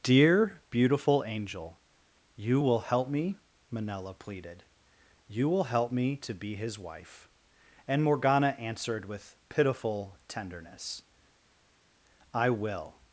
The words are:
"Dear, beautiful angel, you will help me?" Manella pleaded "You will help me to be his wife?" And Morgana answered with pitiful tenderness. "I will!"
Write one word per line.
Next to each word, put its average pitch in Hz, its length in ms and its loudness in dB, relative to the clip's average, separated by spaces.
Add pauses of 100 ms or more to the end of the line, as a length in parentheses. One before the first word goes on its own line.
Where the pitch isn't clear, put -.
"Dear, 170 680 6
beautiful 135 560 4
angel, 101 500 -8 (580)
you 117 240 2
will 127 220 4
help 127 300 0
me?" 165 320 -2 (280)
Manella 101 440 -6
pleaded 90 500 -14 (640)
"You 123 220 0
will 185 140 2
help 120 280 2
me 127 240 0
to 123 180 -10
be 104 220 -8
his 107 220 -6
wife?" 85 500 -16 (580)
And 139 160 0
Morgana 139 560 4
answered 113 460 -6
with 101 320 -12 (140)
pitiful 107 760 0
tenderness. 90 760 -12 (1300)
"I 120 160 2
will!" 101 480 -4 (140)